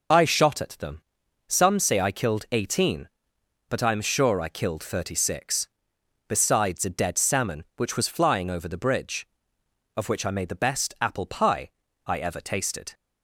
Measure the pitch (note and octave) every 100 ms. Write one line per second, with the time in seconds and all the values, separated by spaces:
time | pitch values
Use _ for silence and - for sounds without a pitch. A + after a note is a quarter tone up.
0 | _ E3+ D#3+ - D3+ - - - D2+ D#2
1 | _ _ _ _ _ - F3+ G3+ - G#2
2 | G2 - A#2+ G#2+ - A#2 G2 - F#3 D#2
3 | C#2+ _ _ _ _ _ _ A#2 A#2 G#2+
4 | G#2 - C3 F#2+ D#2+ - G2 D#2+ - F#2+
5 | E2+ - - D#2 - - - _ _ _
6 | _ _ _ G#2+ - A#2+ G2+ F2 G2 F2+
7 | F#2+ - - C#3 A2+ D2+ - - A#2+ -
8 | - - E3 A2 F2+ F2 E2+ F2 B2 A2+
9 | C2+ - - _ _ _ _ _ _ -
10 | G#2+ G#2+ G2+ G2 F2+ F#2 B2 C#3 - -
11 | A#2 - F2+ - G#3+ D#2+ C2+ _ _ _
12 | - E2+ E2+ D#2+ - G2+ - - - -
13 | _ _